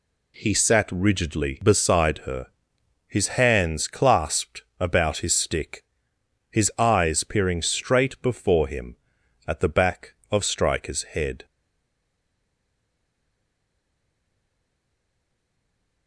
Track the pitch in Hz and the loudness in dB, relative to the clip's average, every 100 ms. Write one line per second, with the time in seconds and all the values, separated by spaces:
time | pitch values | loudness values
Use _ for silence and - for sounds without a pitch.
0 | _ _ _ - 113 92 - 110 98 92 | _ _ _ -4 -2 0 2 2 2 0
1 | 101 92 82 80 71 - 107 101 - 90 | 0 0 -4 -4 -4 0 2 2 2 2
2 | 78 76 - 65 64 _ _ _ _ _ | 2 -2 -8 -10 -12 _ _ _ _ _
3 | _ 107 95 - 123 110 85 78 - - | _ -4 -2 2 2 4 2 -2 -8 0
4 | 131 104 78 - - - _ _ 90 90 | 2 4 0 -6 -6 -16 _ _ 0 2
5 | 80 - 85 - - 82 67 - _ _ | 0 -2 -2 -2 -2 -4 -6 -14 _ _
6 | _ _ _ _ _ 113 98 - 117 101 | _ _ _ _ _ -2 -2 0 2 4
7 | 85 78 - 107 92 87 - - - 127 | 2 -2 -2 -2 0 -2 -4 -6 0 0
8 | 135 - 127 117 - 85 71 67 62 - | 0 -2 -4 -2 2 2 2 -6 -12 -18
9 | _ _ _ _ - 80 87 95 92 - | _ _ _ _ -8 -2 0 2 0 -2
10 | - _ _ 104 - - 78 67 - 73 | -20 _ _ -2 -2 0 0 0 -4 -10
11 | - 87 71 65 - _ _ _ _ _ | -6 -4 -4 -6 -18 _ _ _ _ _
12 | _ _ _ _ _ _ _ _ _ _ | _ _ _ _ _ _ _ _ _ _
13 | _ _ _ _ _ _ _ _ _ _ | _ _ _ _ _ _ _ _ _ _
14 | _ _ _ _ _ _ _ _ _ _ | _ _ _ _ _ _ _ _ _ _
15 | _ _ _ _ _ _ _ _ _ _ | _ _ _ _ _ _ _ _ _ _